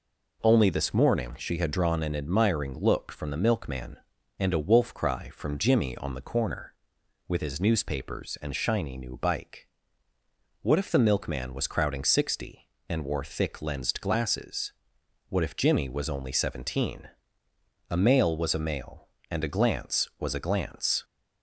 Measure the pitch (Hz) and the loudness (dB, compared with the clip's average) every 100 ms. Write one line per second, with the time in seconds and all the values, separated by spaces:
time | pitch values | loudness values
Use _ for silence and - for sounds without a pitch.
0 | _ _ _ _ 113 113 104 80 - 107 | _ _ _ _ 6 6 6 4 0 2
1 | 139 90 60 57 - 85 82 90 85 82 | 4 2 -2 -8 -4 -2 0 2 2 2
2 | 78 73 71 101 107 80 69 65 104 95 | 0 -2 0 2 2 2 -2 0 2 2
3 | - - 76 73 110 117 - 65 58 - | 0 -8 -4 0 2 2 -2 -6 -8 -14
4 | _ _ _ - 95 82 76 117 117 - | _ _ _ -2 0 0 6 4 4 -2
5 | 73 64 64 - 76 71 113 131 67 60 | -2 -2 -8 -8 -6 0 2 2 0 -4
6 | 69 65 - 120 107 67 - _ _ _ | -6 -6 -4 -2 -2 -4 -10 _ _ _
7 | _ _ - 87 73 69 101 113 - 71 | _ _ -4 -2 -2 0 2 2 0 -4
8 | - 58 - - 73 71 - 107 73 65 | -4 -10 -10 -8 -6 -4 0 0 -2 -6
9 | 62 65 87 78 - - _ _ _ _ | -8 -2 -2 -2 -6 -20 _ _ _ _
10 | _ _ _ _ _ _ 104 165 190 156 | _ _ _ _ _ _ 0 2 4 4
11 | 110 104 - 71 64 65 - - 76 67 | 6 4 0 -4 -4 -6 -4 0 0 -2
12 | 69 - - - 55 - _ _ _ 82 | 0 0 0 -6 -8 -14 _ _ _ -4
13 | 69 71 69 - 95 - 76 69 64 - | -2 -4 -4 -2 -4 -2 -4 -2 -4 -4
14 | 95 110 117 - 69 - - _ _ _ | -2 -2 -2 -4 -6 -10 -10 _ _ _
15 | _ _ _ 92 80 - 135 127 67 69 | _ _ _ 0 0 2 2 2 0 -4
16 | 71 69 65 - 69 - - 139 104 50 | -4 -4 -4 -2 -2 -4 -6 -2 -4 -6
17 | - _ _ _ _ _ _ _ _ 87 | -16 _ _ _ _ _ _ _ _ 2
18 | 101 135 90 80 82 80 78 71 - - | 4 6 4 2 -2 -2 -2 -4 -8 -16
19 | _ _ _ 82 76 92 117 67 - - | _ _ _ -4 -2 2 2 0 -4 -4
20 | - _ 73 69 80 98 67 - - - | -4 _ -4 -4 -2 -2 -2 -6 -4 -4
21 | - _ _ _ | -6 _ _ _